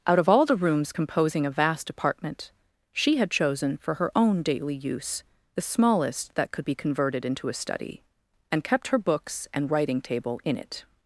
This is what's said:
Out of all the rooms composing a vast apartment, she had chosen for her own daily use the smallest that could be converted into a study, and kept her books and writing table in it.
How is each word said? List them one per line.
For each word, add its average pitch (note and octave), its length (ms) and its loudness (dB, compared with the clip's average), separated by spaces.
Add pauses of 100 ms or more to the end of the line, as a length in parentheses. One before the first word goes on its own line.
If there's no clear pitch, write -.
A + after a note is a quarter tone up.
Out F3 100 6
of E3+ 100 4
all B3+ 200 8
the C#4 80 4
rooms D#3 380 0
composing D#3 540 0
a C#3+ 60 -2
vast D3+ 380 0
apartment, - 640 -4 (400)
she D4+ 240 0
had G#3 140 0
chosen C#3+ 480 0
for D#3 160 -4
her - 200 -2
own G#3 280 4
daily C#3+ 320 -2
use - 500 -6 (300)
the F#3 60 -2
smallest F#3+ 720 0
that - 180 -2
could C#3+ 120 -6
be C#3 120 -2
converted C#3 500 -2
into C3 240 -2
a - 40 -4
study, - 500 -8 (480)
and D#3 120 0
kept - 260 0
her C4 100 2
books - 560 -2
and C#3+ 160 0
writing C#3+ 300 2
table A#2+ 440 -4
in D3 100 2
it. - 300 -12 (200)